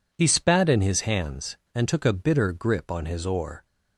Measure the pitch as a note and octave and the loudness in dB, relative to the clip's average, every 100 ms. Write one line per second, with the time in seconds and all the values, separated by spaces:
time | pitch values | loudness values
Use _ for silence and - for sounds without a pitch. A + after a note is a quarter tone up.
0 | _ - E3 - - F3 F3 A#2 F#2+ F#2+ | _ 0 2 2 2 4 4 4 2 0
1 | - G#2 D#2 C2+ - - _ A#2+ A#2+ E3 | -2 -2 -4 -8 -12 -14 _ -4 -2 0
2 | B2 G2 D#3 D3+ G2 E2+ A2+ G2 - E2+ | 0 0 0 2 0 -2 -2 -2 -2 -6
3 | E2 E2+ F#2 F#2 D2+ D#2 _ _ _ | -4 -6 -4 -4 -4 -12 _ _ _